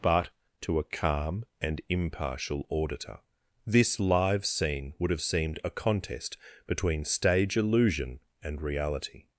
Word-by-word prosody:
But, 85 0 +4 0.3
to - - 0
a - - -1
calm 80 +9 -2
and 80 -1 -2
impartial 85 -5 -2
auditor, 80 -2 -4 0.5
this 120 +1 +5
live 95 +1 +3
scene 70 -5 0
would 90 0 0
have 85 -4 0
seemed 80 -1 0
a - - -1
contest 105 -4 -2 0.3
between 80 -5 -1
stage 95 +6 +3
illusion 105 - +3 0.2
and 75 0 -7
reality. 75 0 -4
85 Hz, 130 wpm, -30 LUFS, 75-95 Hz, 0.5 s, this